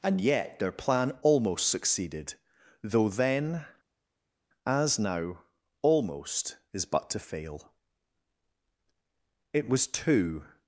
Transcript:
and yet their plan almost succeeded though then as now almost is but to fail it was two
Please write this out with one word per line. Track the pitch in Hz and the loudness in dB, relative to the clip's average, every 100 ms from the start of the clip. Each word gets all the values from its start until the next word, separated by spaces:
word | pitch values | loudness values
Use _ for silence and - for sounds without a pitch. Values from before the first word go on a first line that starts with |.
and | 98 95 | 0 2
yet | 107 139 - - | 2 2 -2 -4
their | 95 | -4
plan | - - 127 127 - | -2 0 2 2 2
almost | 151 147 104 87 - | 4 4 2 0 -2
succeeded | - - - 85 76 76 - _ _ _ _ | 0 -2 -2 -4 -8 -10 -16 _ _ _ _
though | 107 113 107 | 0 2 2
then | 98 127 135 151 165 - _ _ _ _ _ _ _ _ _ - | 2 0 0 -2 -6 -10 _ _ _ _ _ _ _ _ _ -2
as | 135 151 - | 0 2 0
now | 104 87 85 90 _ _ _ _ | 0 -2 -4 -8 _ _ _ _
almost | 147 160 104 71 71 - - - _ | 2 2 0 -6 -6 -6 -8 -14 _
is | 98 | -8
but | 85 78 - | -2 -2 -2
to | 104 | -10
fail | - 82 78 76 - _ _ _ _ _ _ _ _ _ _ _ _ _ _ _ _ _ _ | -8 -10 -8 -12 -16 _ _ _ _ _ _ _ _ _ _ _ _ _ _ _ _ _ _
it | 151 135 | -2 2
was | 127 - | 0 0
two | - - 131 85 78 73 _ | -2 2 4 2 -4 -10 _